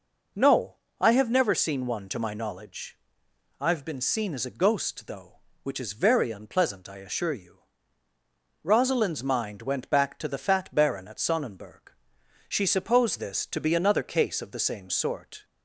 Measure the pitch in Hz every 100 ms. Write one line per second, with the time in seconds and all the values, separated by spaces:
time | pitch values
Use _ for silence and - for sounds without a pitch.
0 | _ _ _ 190 277 175 95 _ _ _
1 | 214 240 233 254 233 175 - 139 127 110
2 | 98 123 110 107 110 92 104 - - _
3 | _ _ _ _ _ _ 147 165 139 135
4 | - 220 208 135 123 110 196 214 - -
5 | - 101 90 - _ _ 139 135 113 107
6 | 190 247 131 101 107 185 156 95 90 98
7 | 95 - 175 127 90 - _ _ _ _
8 | _ _ _ _ _ _ 160 220 254 254
9 | 202 139 135 123 107 104 113 135 - 143
10 | 139 - 143 135 - 190 180 139 147 98
11 | 95 104 - 160 127 92 95 - - _
12 | _ _ _ _ _ - 196 190 185 247
13 | 240 - 104 95 - 147 151 170 190 165
14 | - 170 135 - 104 120 - 110 92 -
15 | 147 98 82 - _ _